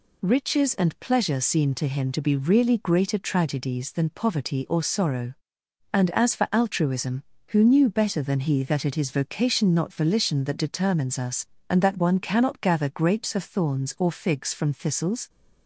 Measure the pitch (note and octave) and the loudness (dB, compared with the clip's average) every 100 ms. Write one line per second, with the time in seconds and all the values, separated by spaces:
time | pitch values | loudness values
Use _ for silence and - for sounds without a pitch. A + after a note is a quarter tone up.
0 | _ _ F3+ C4 - D4 C#4 - F3 - | _ _ 0 0 0 0 0 0 -2 -2
1 | - B3 F#3 C3+ - D#3+ C#3+ C3 C#3+ C#3 | 0 0 2 -2 0 0 0 0 -2 -2
2 | C3 C#3 C#3+ C#3 C#3 A3 A#3+ A#3 - E3+ | -2 -2 0 0 2 2 4 0 2 0
3 | F#3+ G3+ - F#3 D#3+ C3+ C3 B2 C3 - | 2 -2 -2 -2 0 -2 -4 -4 -6 -4
4 | D#3+ - A3+ D#3+ - C3+ C3 E3+ D#3+ - | -4 -2 -2 -2 -4 -6 -2 -2 -2 -2
5 | E3+ B2+ A#2+ - _ _ _ _ _ G3 | 0 -2 -6 -12 _ _ _ _ _ 2
6 | F#3 - A#3+ - F#3+ A3 A#3 - C#3+ B2+ | 2 2 0 0 0 0 0 0 -2 0
7 | C3 C3 - - _ G#3 A3 C#4 C4 G#3+ | -4 -6 -8 -20 _ 4 6 6 4 2
8 | G#3+ D#3 C3+ C#3 C#3+ C#3 C3+ D3 D3 D#3 | 0 -2 0 0 2 0 0 0 0 -2
9 | C#3 C#3 C#3 - A#3+ - G3+ E3+ D#3 - | -2 -2 -2 -2 -2 2 2 2 0 0
10 | D#3+ A3 - C#3+ C3+ C#3 D3+ - F#3+ F3 | 0 2 0 -2 -2 -2 -4 -2 0 0
11 | C3 B2+ B2 - - - _ F3+ G3 F#3+ | -2 -4 -6 -6 -10 -18 _ 2 2 2
12 | E3+ F#3 - G#3 C4 - F#3 D#3+ C#3+ - | 0 0 0 0 0 0 0 0 0 0
13 | E3 A3 - G3+ - G#3 D#3+ C3+ C3+ - | 0 0 -2 -6 -4 -2 -2 -2 -4 -2
14 | F3+ - - C#3+ - - D3+ C#3 D#3 - | -2 -2 -4 -2 -4 -2 -2 -2 -4 -2
15 | E3 A#3+ - _ _ _ | -4 -4 -8 _ _ _